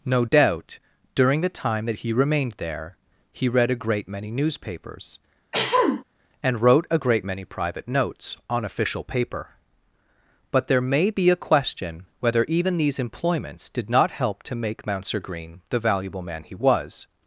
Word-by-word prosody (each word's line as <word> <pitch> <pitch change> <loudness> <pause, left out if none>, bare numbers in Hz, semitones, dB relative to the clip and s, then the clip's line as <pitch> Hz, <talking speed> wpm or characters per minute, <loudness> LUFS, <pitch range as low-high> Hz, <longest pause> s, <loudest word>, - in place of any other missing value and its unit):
No 125 -2 +3
doubt 115 - +3 0.4
during 135 +4 +4
the 180 - +1
time 110 -10 -2
that 110 -3 -3
he 115 -1 -2
remained 135 -1 +2
there 80 +1 -7 0.4
he 130 - 0
read 120 0 +3
a - - +2
great 110 -4 -2
many 100 +2 -8
newspapers, 145 +5 -4 1.2
and 125 -5 0
wrote 125 +7 +7
a 165 - +3
great 120 -7 +2
many 95 0 -5
private - - -6
notes, - - -2
on - - -1
official - - -2
paper! 125 -1 -4 1.0
But 130 0 +2
there 130 -1 +5
may 140 +10 +2
be 190 -4 +4
a 180 - +5
question 95 - 0 0.2
whether 115 -1 +3
even 175 +2 +1
these 145 -3 +1
employments 155 +7 -3
did - - -5
not - - +5
help - - -3
to - - -3
make 110 -2 -5
Mounser 100 +1 -1
Green 85 -1 -10
the 120 - +1
valuable 95 -4 -1
man 80 -3 -8
he - - -14
was. - - +1
120 Hz, 165 wpm, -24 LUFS, 100-140 Hz, 1.2 s, wrote